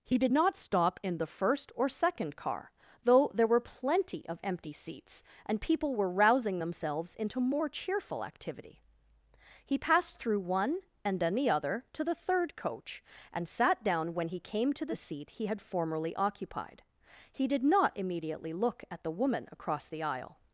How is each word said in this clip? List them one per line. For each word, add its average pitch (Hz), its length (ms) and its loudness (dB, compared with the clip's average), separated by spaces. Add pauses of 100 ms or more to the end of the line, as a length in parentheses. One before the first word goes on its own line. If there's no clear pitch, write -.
He 254 140 0
did 247 160 4
not 339 260 4
stop 180 460 2
in 180 140 -2
the 156 100 -2
first - 480 0
or 262 140 2
second 220 480 -2
car, - 340 -6 (320)
though 254 320 6
there 226 120 4
were 233 140 4
plenty 277 640 -2
of 170 160 -6
empty 170 300 -4
seats - 500 -10 (240)
and 214 140 -2
people 302 340 0
were 196 160 2
rousing 208 500 4
themselves 165 560 -4
into 220 260 -4
more 285 280 0
cheerful 320 560 -4
activity. - 560 -12 (840)
He 277 120 0
passed 339 420 2
through 214 220 0
one 190 380 0 (240)
and 190 160 0
then 170 160 2
the 269 140 2
other 151 440 0
to 311 100 -6
the 320 120 0
third 359 400 0
coach, - 480 -8 (280)
and 175 160 -2
sat - 360 2
down 170 300 0
when 170 140 -2
he 170 140 -6
came 240 340 -2
to 302 140 -4
the 226 80 -4
seat 147 360 -8
he - 140 -6
had 208 160 -4
formerly 160 540 -2
occupied. - 680 -4 (500)
He 269 160 -2
did 247 160 0
not 330 320 4
immediately 165 580 -4
look 220 360 -2
at 175 140 -12
the 160 80 -2
woman 180 400 -2
across - 360 -6
the 156 140 -8
aisle. 139 380 -6 (140)